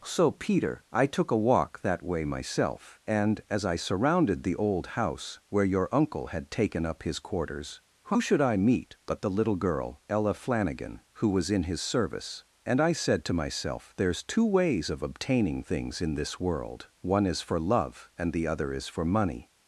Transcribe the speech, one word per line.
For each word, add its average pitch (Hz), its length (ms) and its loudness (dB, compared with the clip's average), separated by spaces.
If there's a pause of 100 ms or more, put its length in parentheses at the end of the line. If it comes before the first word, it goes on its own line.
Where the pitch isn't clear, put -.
"So, 160 280 2
Peter, 110 600 0
I 127 140 4
took 160 240 -2
a 120 80 2
walk 110 440 2
that 92 200 0
way 82 240 -2
myself, 71 800 -4
and, 107 340 2 (120)
as 101 120 0
I 87 120 0
surrounded 104 680 2
the 87 140 0
old 101 420 -2
house 92 420 -4 (100)
where 101 160 2
your 92 280 2
uncle 127 400 0
had 73 160 -6
taken 87 380 0
up 80 160 -6
his 80 160 -2
quarters, 73 600 -6 (240)
who 226 140 0
should 196 220 2
I 120 160 4
meet 101 380 2 (100)
but - 160 -4
the 107 80 -2
little 104 280 2
girl, 73 520 -2
Ella 104 240 2
Flanagan, 98 680 -2 (160)
who 113 120 2
was 92 220 2
in 98 120 2
his 82 200 -2
service; 80 600 -4 (220)
and 123 160 2
I 165 120 4
said 107 320 0
to - 80 0
myself, 71 600 -4
There's 90 280 0
two - 220 2
ways 180 440 2
of 73 140 -4
obtaining 76 580 0
things 64 420 -4
in 80 140 -2
this 71 240 -4
world, 64 480 -4 (140)
one 98 260 2
is 85 140 0
for 87 180 -2
love, 85 580 -2
and 85 160 -2
the 82 140 -2
other 78 260 -2
is 69 140 -6
for - 180 -4
money.' 87 460 0 (160)